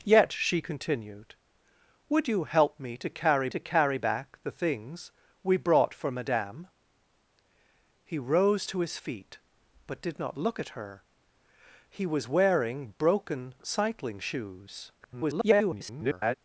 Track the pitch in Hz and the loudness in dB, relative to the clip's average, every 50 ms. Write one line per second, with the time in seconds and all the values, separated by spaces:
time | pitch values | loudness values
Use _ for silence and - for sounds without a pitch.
0 | - 196 208 220 185 - - - - - 185 165 - - 151 135 - - 151 120 | 6 8 8 8 8 6 0 -4 -2 0 0 -2 -2 -4 -10 -8 -2 -4 -4 -4
1 | 107 104 101 104 107 _ - _ _ _ _ _ _ _ _ _ _ _ _ _ | -4 -12 -14 -16 -18 _ -20 _ _ _ _ _ _ _ _ _ _ _ _ _
2 | _ _ 294 311 311 - 220 190 151 - - 165 151 143 _ - 135 120 117 - | _ _ 0 0 2 0 -2 -2 -2 2 4 4 4 4 _ -10 -10 -10 -8 -6
3 | - 151 - - - 165 147 135 131 131 - 127 - - - 165 147 139 135 127 | -8 -8 -8 0 2 2 2 4 0 -2 -4 -6 -8 0 2 2 4 4 0 0
4 | 107 110 107 120 139 _ - _ _ 147 - - 180 170 139 107 107 123 160 175 | 0 0 -2 -2 -4 _ -20 _ _ -10 -6 -2 -2 -2 -2 -4 -6 -12 -14 -14
5 | - - _ _ _ _ _ _ - 185 185 180 127 175 165 143 120 - - - | -16 -18 _ _ _ _ _ _ 0 0 0 2 4 6 6 6 6 4 0 -6
6 | - 143 123 127 120 135 127 113 104 101 104 143 180 - _ _ _ _ _ _ | -4 -4 -4 -4 -2 0 0 0 -2 -4 -10 -14 -16 -18 _ _ _ _ _ _
7 | _ _ _ _ _ _ _ _ _ _ _ _ _ _ _ _ _ _ _ _ | _ _ _ _ _ _ _ _ _ _ _ _ _ _ _ _ _ _ _ _
8 | _ - 170 151 123 123 151 175 196 202 208 196 - - - 185 175 165 - - | _ -6 -6 -6 -2 2 2 4 4 4 2 0 -2 -6 -4 -4 -4 -4 -4 -10
9 | - - 127 98 - _ - - _ _ _ _ _ _ _ - _ - - - | -8 -8 -8 -8 -10 _ -20 -20 _ _ _ _ _ _ _ -20 _ -12 -10 -6
10 | - 175 156 - 156 131 - 139 165 226 - - 151 - - 123 107 101 98 98 | -6 -8 -6 -4 -6 -6 -4 -2 -2 -2 -2 -2 -10 -8 -8 -10 -12 -12 -12 -18
11 | _ _ _ _ _ _ _ _ _ _ _ _ - - - - _ _ - - | _ _ _ _ _ _ _ _ _ _ _ _ -20 -20 -20 -20 _ _ -6 -4
12 | 196 170 156 143 107 117 135 175 190 196 185 156 120 113 123 143 139 110 98 _ | -2 0 0 -2 -2 0 2 4 4 6 4 4 2 0 -4 -6 -10 -12 -6 _
13 | 151 165 190 208 - - 160 131 127 131 127 _ - - - - 208 220 226 - | 4 4 4 2 -2 -6 -8 -8 -8 -12 -16 _ -10 -6 -2 -2 -2 -2 -2 -4
14 | - 120 104 98 - - - 135 110 98 92 92 101 95 - - - - _ _ | -8 -8 -6 -6 -8 -6 -6 -6 -6 -6 -10 -14 -16 -18 -16 -16 -18 -18 _ _
15 | - _ - 123 151 151 139 180 226 208 196 208 214 190 131 101 - - 113 147 | -20 _ -8 -4 -4 -2 -2 0 0 2 2 2 2 0 -2 -4 -10 -12 -10 -4
16 | 110 131 147 - 208 226 247 _ | -4 -4 -2 0 -2 -2 -2 _